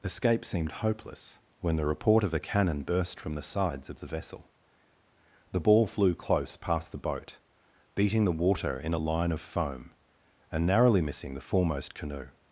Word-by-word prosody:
Escape 115 +5 +2
seemed 80 -4 -2
hopeless, 110 +2 -5 0.2
when 85 -2 0
the 80 -1 -1
report 110 +9 +4
of 95 -5 0
a 80 - +1
cannon 90 -7 0
burst 90 +4 -1
from 75 - -6
the 75 - -6
sides 80 -4 -1
of - - -11
the - - -11
vessel. - - -8 1.0
The - - 0
ball 110 +2 +7
flew 95 -3 +2
close - - -1
past 80 -1 -2
the - - -8
boat, - - -6 0.6
beating 105 +2 +3
the 90 - +3
water 85 -4 0
in 80 +3 -2
a - - -1
line 80 +2 0
of 80 - -3
foam, 80 -6 -5 0.6
and 80 +1 0
narrowly 100 +1 +6
missing 70 -2 -5
the 70 - -8
foremost 80 -3 0
canoe. 70 -3 -8
85 Hz, 175 wpm, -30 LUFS, 75-100 Hz, 1.0 s, ball